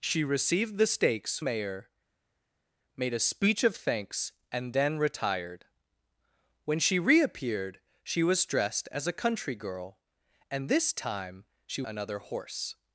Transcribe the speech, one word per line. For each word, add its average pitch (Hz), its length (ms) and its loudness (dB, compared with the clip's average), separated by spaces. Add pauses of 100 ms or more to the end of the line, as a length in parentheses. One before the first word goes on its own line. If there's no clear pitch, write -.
She 160 200 0
received 185 560 2
the 214 80 6
stakes - 520 0
mayor, 104 500 -4 (1080)
made 127 160 -2
a 117 80 -2
speech - 420 2
of 220 140 4
thanks, - 560 -4 (180)
and 123 220 -4
then 143 260 2
retired. 95 680 -2 (960)
When 156 160 0
she 185 180 2
reappeared 139 800 2 (220)
she - 220 0
was 180 220 2
dressed 104 440 0
as 143 160 -4
a 170 120 -4
country 226 360 -2
girl, 95 440 -8 (520)
and 139 200 -4
this 320 240 2
time 98 500 -6 (220)
she - 180 -6
another 104 340 -4
horse. - 580 -8 (200)